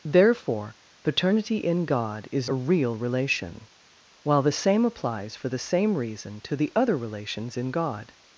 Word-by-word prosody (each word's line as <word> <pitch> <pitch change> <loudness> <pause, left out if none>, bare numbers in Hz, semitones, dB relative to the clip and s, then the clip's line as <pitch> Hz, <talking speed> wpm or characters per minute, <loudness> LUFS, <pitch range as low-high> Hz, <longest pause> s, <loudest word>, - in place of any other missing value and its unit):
Therefore 155 - +4 0.3
paternity 210 +8 +2
in 170 -3 0
God 110 -8 -2
is 135 -2 -2
a 135 - 0
real 130 -2 +1
relation; 120 -4 -2 0.5
while 145 -1 +4
the 150 +1 +3
same 200 +9 +3
applies 115 - -3
for - - -6
the 130 0 -4
same 190 - +1
reason 105 -4 -7
to 145 - -4
the 150 +1 -1
other 225 - +4
relations 110 0 -7
in 125 +1 -3
God. 145 -10 -4
130 Hz, 160 wpm, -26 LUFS, 110-175 Hz, 0.5 s, Therefore